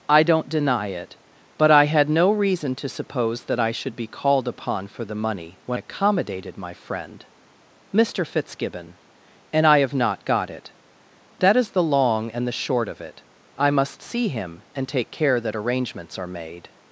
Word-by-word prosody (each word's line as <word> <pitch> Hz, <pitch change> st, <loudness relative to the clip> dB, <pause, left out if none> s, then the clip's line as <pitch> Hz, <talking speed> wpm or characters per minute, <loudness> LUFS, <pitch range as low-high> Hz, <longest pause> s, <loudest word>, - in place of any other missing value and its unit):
"I 150 Hz, +1 st, +8 dB
don't 160 Hz, -3 st, +2 dB
deny 140 Hz, -8 st, +1 dB
it. 90 Hz, -3 st, -9 dB, 0.4 s
But 155 Hz, 0 st, +6 dB
I 145 Hz, -1 st, +9 dB
had 150 Hz, -1 st, +3 dB
no 170 Hz, +5 st, +5 dB
reason 190 Hz, -10 st, 0 dB
to 135 Hz, +1 st, -6 dB
suppose 120 Hz, -3 st, -3 dB
that -, -, -2 dB
I 115 Hz, -1 st, +2 dB
should 115 Hz, -, -6 dB
be 115 Hz, -2 st, -6 dB
called 140 Hz, +2 st, +1 dB
upon 100 Hz, -4 st, -4 dB
for 115 Hz, +3 st, -9 dB
the 110 Hz, -, -8 dB
money 95 Hz, -5 st, -5 dB
when 125 Hz, 0 st, -3 dB
accommodated 180 Hz, -, -2 dB
my 90 Hz, -2 st, -9 dB
friend, -, -, -10 dB, 0.7 s
Mister 225 Hz, +3 st, +2 dB
Fitzgibbon, -, -, -6 dB, 0.5 s
and 155 Hz, 0 st, +4 dB
I 150 Hz, -1 st, +8 dB
have 140 Hz, -1 st, +1 dB
not 125 Hz, -4 st, 0 dB
got -, -, +1 dB
it. -, -, -14 dB, 0.7 s
That 190 Hz, +5 st, +6 dB
is 250 Hz, -4 st, +2 dB
the 180 Hz, -3 st, +2 dB
long 125 Hz, -7 st, +2 dB
and 120 Hz, +2 st, -3 dB
the 120 Hz, -, -3 dB
short 120 Hz, -5 st, 0 dB
of -, -, -10 dB
it. -, -, -14 dB, 0.3 s
I 145 Hz, +1 st, +3 dB
must 140 Hz, -1 st, 0 dB
see 240 Hz, -2 st, -2 dB
him 90 Hz, -, -7 dB
and 135 Hz, -2 st, -4 dB
take 130 Hz, -5 st, -2 dB
care 135 Hz, -6 st, +2 dB
that 110 Hz, -1 st, -4 dB
arrangements 120 Hz, -5 st, -4 dB
are 90 Hz, -1 st, -7 dB
made." 85 Hz, -1 st, -11 dB
130 Hz, 185 wpm, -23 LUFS, 110-155 Hz, 0.7 s, I